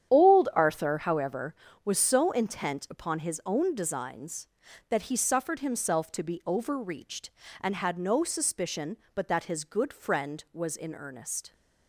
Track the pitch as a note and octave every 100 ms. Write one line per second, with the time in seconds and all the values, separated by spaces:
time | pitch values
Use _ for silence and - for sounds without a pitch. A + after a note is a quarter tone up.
0 | _ C4+ F#4 G4 - - D#3 - D3 D3+
1 | - D#3+ C3+ B2+ C3+ - - - - G3
2 | - B3+ E4+ B3 A3 - D#3 C#3+ - -
3 | F3 D#3 E3 D#3+ - A3 F#4 B3+ E3 C#3
4 | B2+ A#2 D3 - - _ - - _ A3
5 | - B3 - C4 - D#4+ C#4 A#3+ - D#3+
6 | D#3+ - D#3+ E3+ - F3+ A#3+ C#4+ F#3+ D3
7 | - - - _ - - F#3+ F#3+ F#3 F3
8 | F3+ B3 E4+ - - - F3 - D3+ A3
9 | _ - F#3+ E3 - D#3+ D3+ G3+ C#4 -
10 | - E3 C#3+ D#3 - D#3+ E3 - D#3+ D3+
11 | C#3+ B2+ C3 - - _ _ _